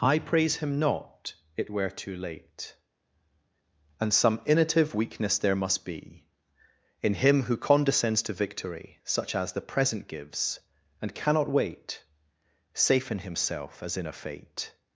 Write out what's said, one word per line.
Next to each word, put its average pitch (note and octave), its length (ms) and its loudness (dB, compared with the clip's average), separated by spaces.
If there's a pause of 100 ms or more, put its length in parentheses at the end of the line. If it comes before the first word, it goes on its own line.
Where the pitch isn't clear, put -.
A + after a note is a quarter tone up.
I C#3 140 4
praise D#3+ 380 2
him C#3+ 240 -2
not; - 560 -2 (200)
it A2 140 -2
were G2 220 0
too - 260 -8
late; - 580 -10 (1200)
And G#2+ 120 0
some A2 360 2
innative D#3+ 480 4
weakness A2 420 0
there G2 180 2
must F#2+ 300 -2
be E2+ 400 -10 (800)
In G#2 100 2
him C3+ 300 6
who A#2+ 120 2
condescends B2 680 2
to G#2+ 100 -4
victory - 680 -4
Such - 320 -4
as F#2 180 -2
the - 80 -2
Present C3+ 460 -2
gives, - 520 -6 (440)
and G#2+ 100 -4
cannot D3+ 360 2
wait, A#2+ 540 -2 (720)
Safe - 380 2
in G#2 80 -2
himself E2 640 -6
as F2+ 120 -6
in F2 120 -4
a D2+ 60 -6
fate. - 600 -10 (220)